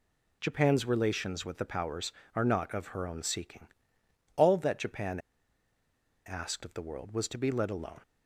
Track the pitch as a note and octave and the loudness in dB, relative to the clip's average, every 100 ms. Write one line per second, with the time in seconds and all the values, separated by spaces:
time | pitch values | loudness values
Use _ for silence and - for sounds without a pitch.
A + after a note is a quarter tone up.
0 | _ _ _ _ - - D3 C#3 A#2 A#2+ | _ _ _ _ -6 4 4 4 4 2
1 | A2 G2+ F#2+ F2+ F2+ F2 - F#2 E2+ D#2 | 2 0 -4 -4 -6 -6 -4 -2 -4 -4
2 | - - - A2 A#2+ G#2 E2 G2+ - F#2+ | -8 -10 -6 2 4 4 2 -6 -6 -6
3 | F2+ E2 - - F2 - - _ _ _ | -6 -4 -4 -6 -8 -16 -20 _ _ _
4 | _ _ _ - D#3+ F#3 D#3 - A#2 - | _ _ _ 6 6 6 2 0 -4 -4
5 | G2 F2+ - _ _ _ _ _ _ _ | -4 -4 -8 _ _ _ _ _ _ _
6 | _ _ - F#2 E2 - F2+ - D#2+ C#2 | _ _ -10 -8 -6 -8 -8 -8 -6 -8
7 | F#2+ A2 A2 B2 C3 B2 G#2 F#2+ E2 D2+ | -4 -4 -4 -2 0 2 0 -2 -6 -12
8 | - _ | -20 _